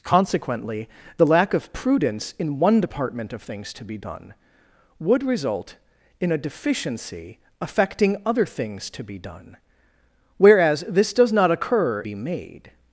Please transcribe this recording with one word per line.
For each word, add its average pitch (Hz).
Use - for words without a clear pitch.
Consequently 117
the 170
lack 165
of -
prudence 156
in 147
one 208
department 120
of 110
things 104
to -
be 107
done, 98
would 233
result 139
in 180
a 160
deficiency 123
affecting 196
other 226
things 107
to -
be 101
done: 90
whereas 175
this 202
does 240
not 196
occur 165
be 104
made. 98